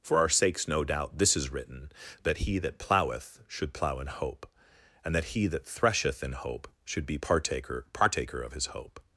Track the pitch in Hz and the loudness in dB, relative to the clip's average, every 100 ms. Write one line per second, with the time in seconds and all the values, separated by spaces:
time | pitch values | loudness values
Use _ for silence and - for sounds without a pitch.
0 | - 80 82 - 98 87 - 78 73 73 | 4 4 6 6 4 2 0 0 0 -2
1 | 71 73 101 80 65 67 60 64 71 - | -2 2 4 4 0 -6 -8 -14 -16 -16
2 | - - 82 78 - 95 82 - - 98 | -18 -4 -2 0 0 0 -2 -6 2 4
3 | 71 58 - - - - 71 - 76 65 | 4 -4 -10 -20 -14 -6 -6 -2 -2 -2
4 | 69 - 64 - - _ _ _ _ _ | -6 -4 -6 -6 -18 _ _ _ _ _
5 | 80 82 - 113 101 80 - - 117 107 | -2 0 0 0 0 -2 -6 2 2 4
6 | 71 - 65 65 62 58 - _ - - | 0 -2 -6 -6 -6 -8 -10 _ -6 -6
7 | 71 76 - 82 - 65 65 62 - - | -4 -4 2 2 2 -4 -4 -8 -8 2
8 | 104 - 62 64 60 76 - - - - | 2 2 -4 -6 -8 -6 -8 -8 -14 -18
9 | _ | _